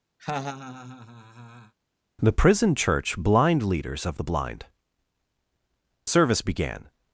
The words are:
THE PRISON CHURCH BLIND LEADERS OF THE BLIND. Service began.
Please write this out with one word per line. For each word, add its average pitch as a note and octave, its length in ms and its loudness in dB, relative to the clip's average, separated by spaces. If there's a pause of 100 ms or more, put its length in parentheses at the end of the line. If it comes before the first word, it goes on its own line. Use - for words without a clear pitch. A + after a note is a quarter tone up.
(2250)
THE G#2+ 120 4
PRISON G3+ 420 4
CHURCH - 400 -2
BLIND A#2 460 4
LEADERS D#2 420 -4
OF D#2+ 140 -6
THE - 80 -6
BLIND. C#2 420 -4 (1400)
Service C#3+ 340 2
began. - 480 -6 (240)